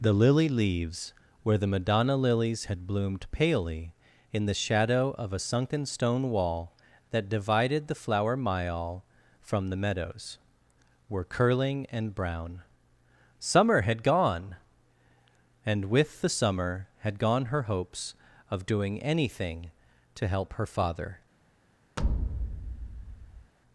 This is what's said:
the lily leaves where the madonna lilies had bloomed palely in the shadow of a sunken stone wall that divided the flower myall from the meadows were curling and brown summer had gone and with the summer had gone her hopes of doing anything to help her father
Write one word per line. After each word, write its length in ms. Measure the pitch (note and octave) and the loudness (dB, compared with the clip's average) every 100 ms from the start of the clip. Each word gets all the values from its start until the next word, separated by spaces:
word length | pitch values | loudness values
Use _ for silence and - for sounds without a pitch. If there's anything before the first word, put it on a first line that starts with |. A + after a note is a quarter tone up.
the 100 | A2 | 4
lily 360 | G2+ A#2+ D3 D#3+ | 6 6 6 4
leaves 640 | B2 G#2 F2 E2+ E2+ - - _ _ | 2 2 2 -2 -6 -14 -16 _ _
where 160 | A2 G#2 | 0 2
the 80 | G2+ | 2
madonna 480 | G2 F2+ G#2+ B2 | 0 2 2 4
lilies 500 | C3+ B2+ A#2 A2+ A2+ | 2 2 2 2 -2
had 220 | - F#2+ F2+ | -6 -6 -2
bloomed 400 | G2+ G2 F#2+ - | -2 -2 -4 -8
palely 640 | - D#3+ C3+ E2+ D#2+ E2 _ _ _ _ | 0 2 2 0 -6 -10 _ _ _ _
in 140 | A2 G#2 | -2 0
the 60 | |
shadow 600 | G2 - G#2+ A2 B2 C3+ | -2 2 2 4 2 2
of 160 | - A2 | -2 -6
a 60 | F#2+ | -4
sunken 480 | - A#2+ B2+ D3 | -2 -2 -2 -4
stone 460 | C#3 - A#2+ B2 C3 | -4 -2 0 0 0
wall 420 | G#2+ F2 E2 E2+ _ _ _ _ | 2 0 -2 -8 _ _ _ _
that 180 | A2+ G2 | -4 0
divided 580 | A2 G2+ A2 B2+ D3+ D3+ | -2 2 2 4 0 -4
the 60 | |
flower 420 | D#3 - G#2 A2 | -8 0 2 2
myall 680 | C3 A#2 F#2 F2 E2+ E2+ F2+ - _ _ _ | 0 0 0 -2 -2 -4 -8 -14 _ _ _
from 260 | - G#2 F#2+ | -4 -2 -2
the 60 | |
meadows 640 | F#2+ G2+ F#2 E2+ G#2+ - - _ _ _ _ _ _ _ | -2 -2 -2 -4 -8 -14 -16 _ _ _ _ _ _ _
were 160 | G2+ | -6
curling 600 | F2 - B2 B2+ C3+ C#3 C3 | -4 2 2 2 0 -4 -6
and 240 | A#2 A2 | -4 -4
brown 480 | G2 F2+ E2+ E2+ F2 - _ _ _ _ _ _ _ | -4 -4 -4 -8 -12 -18 _ _ _ _ _ _ _
summer 420 | - E3+ A3+ F#3 | 2 4 6 4
had 200 | G2+ A2+ | 2 2
gone 540 | C3 E3+ D#3 F2 F#2+ F2+ _ _ _ _ _ _ _ _ _ _ - | 2 4 2 0 -8 -16 _ _ _ _ _ _ _ _ _ _ -2
and 180 | G#2 | -2
with 360 | F#2+ A#2+ D3+ - | 2 2 2 0
the 80 | F3+ | -4
summer 580 | - A2 F#2+ F2+ F2+ G2 _ | 2 2 2 -2 -4 -10 _
had 180 | G#2+ G#2 | -6 0
gone 260 | A2 B2 | 0 2
her 180 | B2+ D3 | 0 -4
hopes 520 | A2 F#2+ F2 - - - - - _ | -2 -4 -4 -10 -12 -14 -20 -20 _
of 140 | G2+ | -8
doing 380 | F#2 G#2+ G2 G2+ | 0 0 0 -2
anything 680 | C3 D#3+ C3 - F2+ E2 E2+ _ _ _ _ | -2 0 0 -2 -6 -6 -12 _ _ _ _
to 140 | - F#2+ | -4 -2
help 260 | G2 F#2 | 0 -2
her 120 | - G#2+ | -6 -4
father 540 | - F2+ E2 E2+ F#2 _ _ _ _ _ _ _ - - - - - - - - - - - - - - - - _ _ | 0 -2 -2 -8 -10 _ _ _ _ _ _ _ -2 0 0 -2 -4 -6 -6 -10 -10 -12 -12 -14 -16 -18 -20 -20 _ _